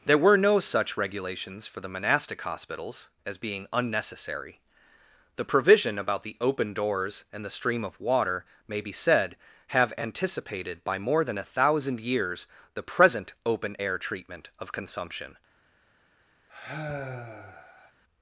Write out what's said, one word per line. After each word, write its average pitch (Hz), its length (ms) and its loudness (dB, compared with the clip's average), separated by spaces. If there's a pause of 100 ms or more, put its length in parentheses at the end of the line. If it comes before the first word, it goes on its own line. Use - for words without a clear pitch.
There 143 140 4
were 196 200 8
no 202 220 6
such - 380 0
regulations 98 720 -6
for - 140 -12
the 92 80 -10
monastic 104 520 -2
hospitals, 82 680 -8 (160)
as 101 120 -8
being 101 360 -6
unnecessary. 107 880 -4 (760)
The 120 80 -4
provision 131 540 6
about 101 260 -2
the 107 160 -12
open 123 340 0
doors 101 600 -2
and 107 100 -10
the 98 60 -8
stream 120 340 -2
of - 160 -8
water 98 460 0 (200)
may 107 140 -4
be 101 140 -8
said 110 420 2 (320)
have 123 300 4
anticipated 95 880 -6
by 95 140 0
more 143 260 2
than 107 120 -4
a 98 120 -6
thousand 135 500 2
years 107 480 -2 (280)
the 104 80 -6
present 131 500 4 (120)
open 107 340 -2
air 95 180 -2
treatment 90 600 -8
of 98 120 -12
consumption. 87 680 -8 (2750)